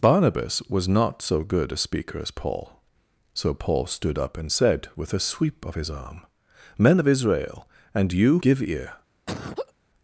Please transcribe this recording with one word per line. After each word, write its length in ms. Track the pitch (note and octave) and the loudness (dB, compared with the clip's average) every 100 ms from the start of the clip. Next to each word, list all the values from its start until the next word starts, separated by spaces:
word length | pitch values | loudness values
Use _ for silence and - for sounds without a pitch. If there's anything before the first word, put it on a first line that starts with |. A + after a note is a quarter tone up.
Barnabas 600 | A2 F3 D3 C#2 A#1 - | 6 6 4 0 -4 -8
was 240 | - F#2+ F#2 | -2 -2 2
not 340 | G2+ A2+ - | 2 2 -4
so 220 | - D#2+ | -2 -2
good 280 | F#2+ F#2 C#2 | 0 -2 -2
a 60 | D2+ | -4
speaker 400 | - D#2+ - D2+ | -4 -4 -6 -10
as 140 | C#2+ | -10
Paul; 500 | - C#2+ G1+ - - _ _ _ _ _ | -6 -6 -6 -10 -20 _ _ _ _ _
so 180 | - F2 | -4 -4
Paul 320 | C#2 - D2 | -2 0 0
stood 320 | B1+ - D#2+ D2+ | -2 -4 -2 -2
up 180 | C#2 | -4
and 160 | - D#2 | -6 -6
said, 360 | - A#2+ D2 - | 2 2 2 -4
with 180 | - D#2+ | -12 -6
a 60 | F#2+ | -4
sweep 440 | - - D#3+ - | -4 -2 -4 -4
of 140 | - | -10
his 160 | E2 D#2 | -8 -8
arm:" 340 | C#2+ C2 D#2+ - _ _ _ - - | -10 -12 -16 -20 _ _ _ -18 4
Men 220 | A2 F#3 | 6 6
of 80 | C#3+ | 4
Israel 600 | C3+ A#2 D#2 C#2 - - _ _ | 2 2 0 -2 -12 -18 _ _
and 200 | - F#2+ | 0 0
you 260 | F2+ A#2+ E3+ | 4 4 6
give 200 | B2+ C3+ | 4 2
ear." 340 | - D2+ B1+ - _ _ - - - - - _ _ _ | 0 -4 -6 -16 _ _ -12 -10 -10 -10 -12 _ _ _